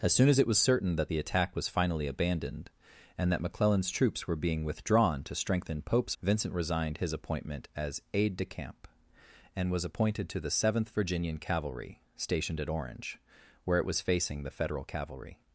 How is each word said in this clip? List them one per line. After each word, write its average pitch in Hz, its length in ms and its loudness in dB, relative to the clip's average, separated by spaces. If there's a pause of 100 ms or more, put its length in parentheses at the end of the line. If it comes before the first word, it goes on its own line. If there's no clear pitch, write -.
As 92 140 2
soon 131 140 8
as 135 100 6
it 135 80 4
was 107 100 2
certain 98 380 2
that 78 160 0
the 80 100 0
attack 90 360 0
was - 120 -4
finally 85 400 0
abandoned, 76 640 -2 (460)
and 90 160 2
that - 80 2
McClellan's 98 500 2
troops - 380 0
were 85 80 0
being 80 260 0
withdrawn 78 640 2
to - 100 -8
strengthen 85 460 -2
Pope's - 420 -2
Vincent 101 320 0
resigned 80 440 0
his 82 140 -2
appointment 73 640 -4
as 73 240 -4 (140)
aide 101 240 2
de 95 80 -2
camp, - 420 -12 (680)
and 92 160 0
was 90 140 0
appointed 107 460 -2
to 92 100 -2
the 76 100 -4
Seventh 110 380 0
Virginian 87 480 -2
Cavalry, 71 640 -4 (160)
stationed 80 440 -2
at 76 100 -4
Orange, 67 480 -6 (480)
where 87 120 4
it - 80 2
was 87 140 0
facing 85 420 0
the 69 80 -6
Federal 76 340 -4
cavalry. 71 540 -8 (160)